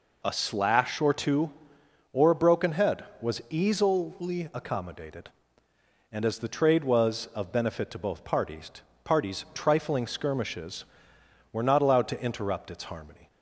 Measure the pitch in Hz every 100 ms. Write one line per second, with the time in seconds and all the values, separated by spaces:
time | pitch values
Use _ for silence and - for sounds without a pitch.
0 | _ _ 98 - - 107 98 117 131 -
1 | 147 143 - 143 160 - - _ _ _
2 | _ 127 160 156 165 170 180 156 202 101
3 | - - 117 113 - 160 202 190 202 190
4 | 165 - 180 175 160 123 - 104 90 80
5 | 80 85 - _ _ _ _ _ _ _
6 | _ 107 110 - 117 - 160 160 135 120
7 | 113 110 - 110 92 120 117 - 107 104
8 | 101 82 - 151 98 80 - - _ _
9 | - 156 101 92 - - - 156 - 139
10 | 117 - 147 135 107 90 82 - - -
11 | _ _ _ _ _ 110 123 143 139 127
12 | 117 123 123 - 101 90 - 87 - 82
13 | 76 78 - _